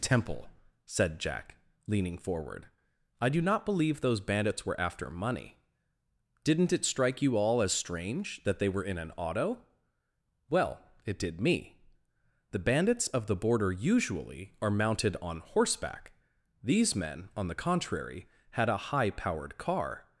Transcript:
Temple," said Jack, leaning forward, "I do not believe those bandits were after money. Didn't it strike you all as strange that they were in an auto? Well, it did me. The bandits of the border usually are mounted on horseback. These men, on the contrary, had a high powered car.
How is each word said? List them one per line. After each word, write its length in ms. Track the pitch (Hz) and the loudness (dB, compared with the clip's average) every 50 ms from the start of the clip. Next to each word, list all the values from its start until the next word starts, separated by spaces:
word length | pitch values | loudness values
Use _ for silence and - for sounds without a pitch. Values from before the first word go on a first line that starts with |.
Temple," 480 | - - 131 120 - - 78 - - - - - _ - _ _ _ | 2 2 2 2 2 0 -8 -8 -10 -14 -20 -20 _ -20 _ _ _
said 340 | - - - 101 82 78 76 | -6 0 0 0 0 0 -4
Jack, 380 | - - 65 53 - - - _ _ _ _ _ _ | -6 -4 -4 -6 -12 -14 -20 _ _ _ _ _ _
leaning 300 | - 107 101 92 87 85 | 0 0 2 2 0 -4
forward, 500 | 82 - 98 87 80 76 60 50 - - - _ _ _ _ _ _ _ _ _ _ | -6 -4 -4 -4 -4 -6 -8 -10 -12 -14 -18 _ _ _ _ _ _ _ _ _ _
"I 80 | 120 127 | 0 2
do 120 | 143 170 | 2 2
not 240 | 165 190 208 208 - | 2 2 0 0 0
believe 360 | 208 202 175 156 156 147 143 | -2 0 2 2 0 0 0
those 180 | - 127 117 104 | 0 0 0 0
bandits 460 | 98 - 101 104 104 107 - - - | 0 0 0 2 2 0 0 -2 -4
were 140 | 98 - - | -6 -2 -2
after 280 | 90 87 - - - 64 | -2 -4 -4 -6 -10 -8
money. 480 | 78 87 98 120 123 78 53 53 - _ _ _ _ _ _ _ _ _ _ _ _ _ _ _ _ _ _ | -6 -4 -4 -4 -4 -4 -8 -14 -20 _ _ _ _ _ _ _ _ _ _ _ _ _ _ _ _ _ _
Didn't 300 | 139 160 160 180 175 180 | 2 4 4 4 4 2
it 120 | - - | 0 0
strike 360 | - - - 127 127 135 - | -2 2 2 2 2 2 2
you 160 | 143 139 120 | 0 2 4
all 240 | 104 104 110 120 123 | 4 4 4 4 4
as 100 | 104 90 | 4 2
strange 720 | - - - - 87 82 85 98 120 180 202 - - - _ | 2 -2 -2 -4 -6 -4 -4 -4 -4 -4 -4 -6 -10 -4 _
that 160 | 101 95 - | -2 0 2
they 80 | 104 | 0
were 160 | 98 92 98 95 | 0 2 0 -2
in 140 | 101 92 | -2 -4
an 140 | 85 82 76 - | -4 -6 -8 -6
auto? 480 | - 87 82 85 107 143 202 247 - - _ _ _ _ _ _ _ _ _ _ _ _ _ _ _ _ _ | -4 -4 -2 0 0 0 -2 -2 -6 -10 _ _ _ _ _ _ _ _ _ _ _ _ _ _ _ _ _
Well, 320 | - 185 - 73 62 - - - - - _ | 2 2 2 2 -2 -10 -16 -20 -20 -10 _
it 140 | 110 95 - | -6 -4 -2
did 200 | 101 87 80 82 | -2 -4 -2 0
me. 420 | 107 165 156 82 - - - _ - - _ _ _ _ _ _ _ _ _ _ _ _ | 2 2 2 2 -2 -10 -20 _ -20 -20 _ _ _ _ _ _ _ _ _ _ _ _
The 100 | - 101 | -6 0
bandits 480 | 85 113 123 151 180 226 240 233 - - | 2 2 4 4 4 4 2 2 0 -2
of 180 | - 127 107 | -2 -2 0
the 80 | - 104 | 0 -2
border 360 | 90 - 110 120 113 104 95 | 0 4 2 4 4 4 0
usually 800 | 92 90 107 165 233 254 - - 98 78 60 55 64 69 95 - - _ | 0 0 2 2 4 4 2 0 -4 -6 -6 -8 -12 -14 -14 -16 -8 _
are 100 | 110 104 | 0 2
mounted 440 | 104 104 107 110 110 - - 104 90 - | 2 2 2 2 2 2 0 0 0 0
on 180 | 90 85 82 82 | -6 -6 -6 -6
horseback. 720 | - - - 208 233 - - - - - - - - - - _ _ _ _ _ _ _ _ _ - | -10 0 2 2 4 4 2 -2 -4 -8 -8 -12 -16 -20 -20 _ _ _ _ _ _ _ _ _ 0
These 320 | 107 190 220 233 - - | 2 4 4 4 2 2
men, 340 | 107 82 78 71 78 98 - - | 0 -2 -4 -6 -10 -14 -10 -6
on 100 | 107 98 | -4 -4
the 80 | 82 80 | -4 -4
contrary, 720 | - - 175 180 175 - - 101 78 64 62 64 87 - _ _ _ _ _ | -4 -2 0 0 0 0 -2 -4 -4 -4 -8 -10 -12 -14 _ _ _ _ _
had 180 | - - 117 113 | -2 0 0 0
a 220 | 104 98 - - | 0 -2 -2 -2
high 200 | - 143 120 101 | 0 2 0 0
powered 460 | - - - 101 85 78 71 71 - | 0 -2 -4 -2 -2 -2 -6 -10 -12
car. 480 | - - - 180 180 90 67 - - - _ _ _ | -6 -2 -2 0 0 -2 -4 -6 -10 -14 _ _ _